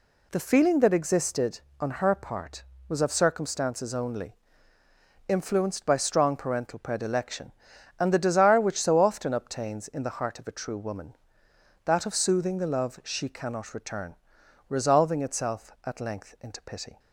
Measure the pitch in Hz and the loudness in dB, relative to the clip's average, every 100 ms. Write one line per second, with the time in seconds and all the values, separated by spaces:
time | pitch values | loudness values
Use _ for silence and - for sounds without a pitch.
0 | _ _ _ 180 - 262 330 320 240 180 | _ _ _ -8 4 6 6 6 4 4
1 | 156 180 - - 120 - _ _ 143 - | 2 0 0 -2 -2 -2 _ _ -8 0
2 | 190 196 - 107 82 - - - - 151 | 0 0 -4 -10 -10 -16 -20 -20 -8 -2
3 | 147 - 170 - 151 - 135 120 120 127 | 0 4 2 2 -8 -2 -4 -4 -6 -4
4 | 123 113 95 _ _ _ _ _ _ _ | -4 -6 -8 _ _ _ _ _ _ _
5 | _ _ - 190 - 196 190 - - 135 | _ _ -2 -2 2 0 0 -2 2 2
6 | - 165 143 139 131 123 120 - - 113 | 2 2 2 0 -2 -4 -4 -12 -6 -4
7 | 113 123 - - - _ _ - - _ | -2 -2 -4 -14 -14 _ _ -20 -20 _
8 | 180 180 185 175 196 226 202 - - 160 | 2 4 4 6 8 6 4 0 2 4
9 | 202 - 143 120 _ - 110 107 - 151 | 4 2 -4 -4 _ -8 -8 -8 -10 -8
10 | 123 - 120 - 113 - - 107 107 101 | -8 -6 -8 -6 -14 -12 -8 -8 -6 -10
11 | 80 _ _ _ _ _ _ _ - 170 | -12 _ _ _ _ _ _ _ 0 0
12 | 214 - - 185 180 185 175 135 127 - | 0 -2 2 2 0 -4 -2 -2 -2 -6
13 | - - 135 - 123 117 107 110 - 107 | -10 -8 -8 -6 -8 -8 -10 -12 -10 -10
14 | 87 - _ _ _ _ _ 135 131 143 | -10 -14 _ _ _ _ _ -2 4 4
15 | 160 160 135 - 120 113 - - - - | 4 0 -4 -4 -4 -6 -12 -12 -12 -8
16 | 117 101 - - 117 - - 110 - - | -8 -8 -12 -18 -16 -16 -14 -14 -14 -18
17 | _ | _